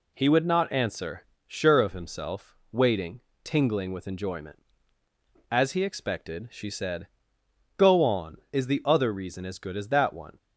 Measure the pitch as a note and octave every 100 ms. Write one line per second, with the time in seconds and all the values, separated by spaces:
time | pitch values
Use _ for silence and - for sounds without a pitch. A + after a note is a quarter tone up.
0 | _ - C#3 D#3+ E3+ E3+ E3 C3 A#2 -
1 | E2+ D2 _ _ _ - D#3 D3 G#2 G2
2 | E2+ - D2+ F#2+ - _ _ A2+ B2+ G#2
3 | F2 B2 _ _ - D#3 C3+ G#2 F#2 F#2
4 | G2 F#2 G2 E2+ D2+ - _ _ _ _
5 | _ _ _ _ _ A#2+ C3+ F#3 G3 -
6 | - F2 - E2 A#2+ - G#2 - F#2+ F2
7 | - _ _ _ _ _ _ - F#3+ F#3
8 | C#3 F#2+ D#2+ E2 _ C#3 B2+ C#3 C#3+ D#3
9 | B2 G2 F#2 F2 F#2 F#2 F#2+ F#2+ G#2 C#3+
10 | - E2 D#2 _ _